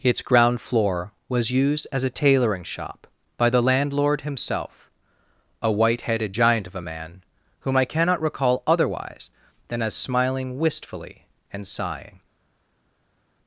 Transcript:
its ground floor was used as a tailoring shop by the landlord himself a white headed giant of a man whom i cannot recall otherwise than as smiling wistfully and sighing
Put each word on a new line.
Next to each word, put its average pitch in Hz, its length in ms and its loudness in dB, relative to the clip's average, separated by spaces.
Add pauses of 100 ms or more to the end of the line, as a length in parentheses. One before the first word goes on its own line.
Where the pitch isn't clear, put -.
its 123 200 2
ground 120 360 4
floor 101 520 -2 (180)
was 120 220 0
used 139 400 0
as 131 120 -2
a 127 60 -2
tailoring 123 540 2
shop - 420 -10 (320)
by 120 140 4
the 123 100 4
landlord 143 600 0
himself 127 680 -4 (720)
a 113 100 0
white 113 300 2
headed 110 320 -2
giant 117 360 2
of 92 80 -16
a 92 60 -4
man 82 420 -10 (400)
whom 135 140 -2
i 131 100 4
cannot 170 360 0
recall 139 460 0
otherwise 107 640 -2 (360)
than 120 140 -4
as 110 140 0
smiling 127 640 0
wistfully 92 680 -4 (240)
and 101 160 -8
sighing 87 540 -4 (1300)